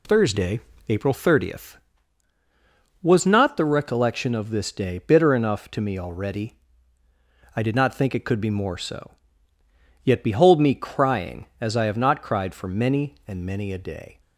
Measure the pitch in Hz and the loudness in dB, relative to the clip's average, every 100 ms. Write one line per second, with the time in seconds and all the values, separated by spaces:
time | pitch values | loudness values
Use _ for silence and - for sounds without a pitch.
0 | - 220 170 98 90 113 - - - 107 | 2 2 4 0 -2 -4 -8 -16 -4 -2
1 | 139 127 185 147 90 - - - _ _ | 0 0 2 2 0 -10 -18 -20 _ _
2 | _ _ _ _ _ _ _ _ _ _ | _ _ _ _ _ _ _ _ _ _
3 | 170 180 190 214 285 - 156 147 143 120 | 4 4 6 4 4 2 0 0 0 0
4 | 120 - 127 117 107 110 - - 95 90 | 0 0 -4 -4 -2 -4 -4 -6 -6 -6
5 | - 160 160 127 110 104 - - 104 95 | 4 4 6 2 0 -4 -6 -6 -4 -6
6 | 90 87 98 98 110 _ _ _ _ _ | -8 -8 -6 -6 -10 _ _ _ _ _
7 | _ _ _ _ _ - 110 117 131 - | _ _ _ _ _ -4 -2 0 0 0
8 | 135 120 - 113 107 101 98 87 - - | -2 -2 -2 -2 0 -2 -4 -8 -10 -12
9 | - _ _ _ _ _ _ _ _ _ | -16 _ _ _ _ _ _ _ _ _
10 | - 120 117 104 185 165 147 - - - | 0 0 0 4 6 6 4 0 -6 0
11 | 135 117 85 58 - _ 113 117 107 104 | 0 0 -6 -12 -18 _ -4 0 -2 0
12 | 131 151 - 104 95 - 95 98 123 139 | 0 0 -2 -4 -4 -8 -6 -2 0 -2
13 | 143 _ - 95 90 98 101 92 90 76 | -4 _ -12 -10 -6 -6 -6 -8 -10 -14
14 | - - _ | -16 -20 _